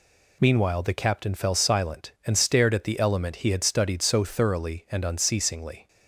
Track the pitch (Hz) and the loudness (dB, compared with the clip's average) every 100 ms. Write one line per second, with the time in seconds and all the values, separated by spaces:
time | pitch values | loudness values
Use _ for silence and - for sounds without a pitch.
0 | _ _ _ _ 131 123 95 87 87 - | _ _ _ _ 4 4 2 0 -2 0
1 | 113 104 104 92 98 92 - 104 87 76 | -2 0 -4 -2 -2 0 2 2 0 -8
2 | - _ - 107 - 127 117 110 - 113 | -16 _ -2 0 2 4 4 2 -2 0
3 | 107 98 87 80 110 95 - - 95 87 | 2 2 -2 -2 -2 0 0 0 0 0
4 | - 110 98 - 113 90 82 85 _ 98 | 0 0 0 0 0 0 -4 -8 _ -4
5 | 90 85 - 110 - 82 80 - _ _ | -4 -2 -2 0 -2 -4 -12 -14 _ _